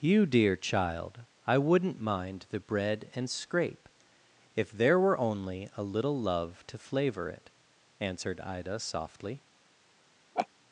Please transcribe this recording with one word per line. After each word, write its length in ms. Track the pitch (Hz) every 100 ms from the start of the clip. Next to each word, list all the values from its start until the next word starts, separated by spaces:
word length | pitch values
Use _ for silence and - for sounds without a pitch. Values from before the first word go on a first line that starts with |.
'You 220 | 147 214
dear 300 | 185 123 104
child, 640 | 92 - 104 90 82 87 117 117 _
I 140 | - 131
wouldn't 420 | 147 180 180 131
mind 460 | 110 98 92 95 -
the 100 | 107
bread 520 | - 104 104 107 -
and 160 | 123 127
scrape, 600 | - - 175 143 - - _ _ _ _ _ _ -
if 160 | 104
there 260 | 101 120 180
were 220 | 190 165
only 540 | 117 104 95 92 101
a 60 | -
little 400 | 101 101 135 143
love 420 | 104 87 85 90 -
to 100 | 110
flavour 540 | - 135 143 95 85
it,' 180 | - - _ _ _ _ _
answered 400 | 98 90 104 90
Ida 380 | 95 92 90 110
softly. 600 | - 87 80 - 98 139 _ _ _ _ _ _ _ _ _ - - _ _